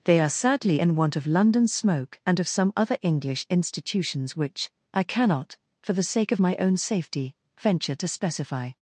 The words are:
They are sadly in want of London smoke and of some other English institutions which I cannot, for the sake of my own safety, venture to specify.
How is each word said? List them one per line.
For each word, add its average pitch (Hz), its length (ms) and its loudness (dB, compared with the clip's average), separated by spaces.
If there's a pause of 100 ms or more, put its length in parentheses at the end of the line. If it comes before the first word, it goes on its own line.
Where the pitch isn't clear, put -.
They 170 160 6
are 151 100 4
sadly 247 480 2
in 165 220 2
want 156 220 2
of 135 80 -4
London 214 420 4
smoke 160 600 -2
and 180 120 2
of 185 80 -2
some 190 300 0
other 220 240 0
English 139 480 -2
institutions 165 880 -2
which 147 320 -6 (240)
I 190 100 0
cannot, 190 540 -2 (240)
for - 120 -4
the 185 100 0
sake 214 280 -2
of 196 80 0
my 185 220 2
own 190 160 2
safety, 147 580 -4 (240)
venture 170 380 0
to 175 140 -6
specify. 135 640 -6 (220)